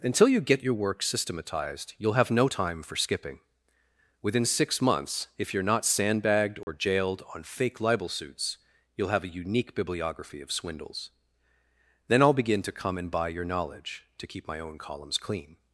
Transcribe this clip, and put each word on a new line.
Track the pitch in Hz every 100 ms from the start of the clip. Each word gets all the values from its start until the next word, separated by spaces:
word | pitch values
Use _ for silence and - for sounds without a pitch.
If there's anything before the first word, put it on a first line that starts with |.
"Until | 127 123 240
you | 254
get | 135 131
your | 127
work | 110 101 95
systematized | - 117 - 87 - 80 73 71 - -
you'll | 107 120
have | 117
no | 117 135
time | - 90 82
for | - -
skipping. | - 98 - 67 _ _ _ _ _ _ _ _
Within | 101 120 117
six | - 151 -
months, | 131 78 69 - - -
if | 101
you're | 101 95
not | 110 -
sandbagged | - 104 110 107 104 104 104
or | 101
jailed | 73 101 95 95 95 -
on | 85
fake | 78 - 123 -
libel | 110 113 87
suits, | - 76 - - - _ _ _ -
you'll | 95
have | 101
a | 90
unique | 85 87 117 -
bibliography | - 87 90 82 78 - 73
of | 69
swindles. | - 87 78 - - - _ _ _ _ _ _ _ _ _ -
Then | 120
I'll | 143
begin | 131 113 104
to | 95
come | - 95 90
and | 90
buy | 87 85
your | 85 87
knowledge | 90 80 - - - _ -
to | -
keep | 95 -
my | 78
own | 80 76
columns | - 73 73 -
clean." | - 101 71 82 _